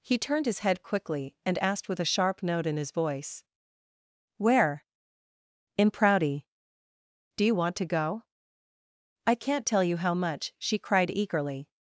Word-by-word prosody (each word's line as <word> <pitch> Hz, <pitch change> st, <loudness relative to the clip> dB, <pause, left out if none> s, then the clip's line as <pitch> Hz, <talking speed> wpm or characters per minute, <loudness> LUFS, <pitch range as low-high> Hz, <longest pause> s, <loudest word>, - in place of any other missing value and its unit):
He 250 Hz, -, +1 dB
turned 290 Hz, +4 st, -1 dB
his 220 Hz, -5 st, -1 dB
head 190 Hz, -3 st, +1 dB
quickly 150 Hz, -9 st, -5 dB
and 185 Hz, 0 st, -1 dB
asked 195 Hz, +1 st, 0 dB
with 185 Hz, -2 st, -4 dB
a 175 Hz, -, -1 dB
sharp 190 Hz, +3 st, +1 dB
note 170 Hz, -2 st, -1 dB
in 155 Hz, -1 st, -1 dB
his 145 Hz, -2 st, -5 dB
voice: 150 Hz, -3 st, -4 dB, 0.9 s
"Where?" 210 Hz, -, +3 dB, 0.9 s
"In 205 Hz, +1 st, +6 dB
Prouty." 180 Hz, -10 st, +3 dB, 0.9 s
"Do 205 Hz, -, 0 dB
you 225 Hz, 0 st, +4 dB
want 175 Hz, +1 st, 0 dB
to 190 Hz, -, -1 dB
go?" 165 Hz, +6 st, -2 dB, 1.0 s
"I 230 Hz, -, +6 dB
can't 280 Hz, +4 st, -3 dB
tell 200 Hz, -4 st, +4 dB
you 175 Hz, -1 st, +1 dB
how 175 Hz, 0 st, 0 dB
much!" 170 Hz, -5 st, -3 dB
she 215 Hz, -, -1 dB
cried 185 Hz, -3 st, +2 dB
eagerly. 150 Hz, -8 st, -3 dB
185 Hz, 155 wpm, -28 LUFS, 160-205 Hz, 1.0 s, In